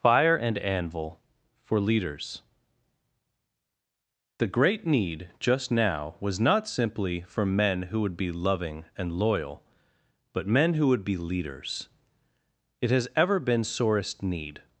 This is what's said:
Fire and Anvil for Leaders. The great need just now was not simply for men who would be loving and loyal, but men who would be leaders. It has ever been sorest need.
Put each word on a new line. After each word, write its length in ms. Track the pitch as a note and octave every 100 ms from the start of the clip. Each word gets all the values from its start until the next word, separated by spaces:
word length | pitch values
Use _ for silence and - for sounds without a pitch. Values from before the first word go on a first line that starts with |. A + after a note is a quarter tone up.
Fire 340 | A#2+ B2 D#3+
and 220 | E3 A#2 G#2+
Anvil 600 | F#2+ F#2+ E2+ E2 D#2 - _ _ _ _
for 160 | _ G#2+
Leaders. 640 | G2+ A2+ F2 D2 - - _ _ _ _ _ _ _ _ _ _ _ _ _ _ _ _ _ _ _ _
The 80 | G#2+
great 400 | A#2 D3+ A3 E3
need 420 | C#3 F2+ D#2+ F2 _
just 300 | - C3+ -
now 460 | A#2 G#2+ D#2 D2+ -
was 200 | G2+ F#2
not 280 | A#2+ G#3+ G#3+
simply 540 | - A2+ G#2+ F#2+ F2
for 240 | F2 -
men 380 | G2+ G2 G#2 F#2
who 180 | F2+ A2
would 160 | G#2 F2+
be 140 | F#2
loving 540 | E2+ F#2 F#2 E2+ D#2 D#2+ -
and 140 | F2
loyal, 500 | F2 A2 G2 C#2+ D2 _ _ _ _ _ _ _
but 140 | F#2+ F2+
men 260 | B2 E3+
who 140 | D#3+ C#3+
would 180 | B2
be 120 | G2 F2+
leaders. 680 | E2+ F2+ D2+ C2+ - - - _ _ _ _ _ _ _ _ _
It 80 | A2+
has 200 | B2+ A#2+
ever 240 | - F3+ G3
been 240 | B2 A#2+
sorest 600 | A2 - A2+ G#2 G2 -
need. 400 | F#2+ F2 D2+ C#2+ _ _